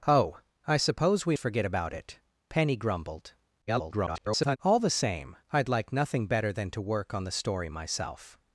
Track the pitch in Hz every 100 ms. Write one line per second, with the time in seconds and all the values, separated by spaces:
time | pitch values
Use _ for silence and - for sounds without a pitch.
0 | - 143 85 - _ _ - 151 - 139
1 | 160 202 175 151 120 110 98 92 85 -
2 | - - _ _ _ 160 156 123 113 90
3 | 80 78 - _ _ _ - 82 80 104
4 | 92 - - 107 143 135 185 233 220 -
5 | 131 90 135 - _ 147 127 120 - 131
6 | 147 127 101 117 107 101 98 110 98 107
7 | 98 101 92 - 120 95 82 80 80 -
8 | 78 - - - _